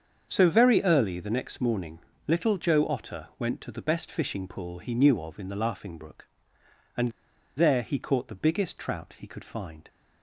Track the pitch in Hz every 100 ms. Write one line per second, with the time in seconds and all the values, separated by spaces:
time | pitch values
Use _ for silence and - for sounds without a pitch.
0 | _ _ _ - 180 180 247 214 185 156
1 | 101 90 101 123 - - 120 107 82 80
2 | _ _ - 170 226 202 - 151 - 131
3 | - 82 76 _ 120 - - - - 165
4 | - - - 98 92 - 87 87 - 120
5 | 143 101 78 80 95 101 113 101 95 82
6 | 78 - - _ _ _ _ _ _ -
7 | 120 - _ _ _ - 160 127 117 139
8 | - 131 - 101 156 165 185 - - 87
9 | 82 - 104 107 - 113 90 80 - _
10 | _ _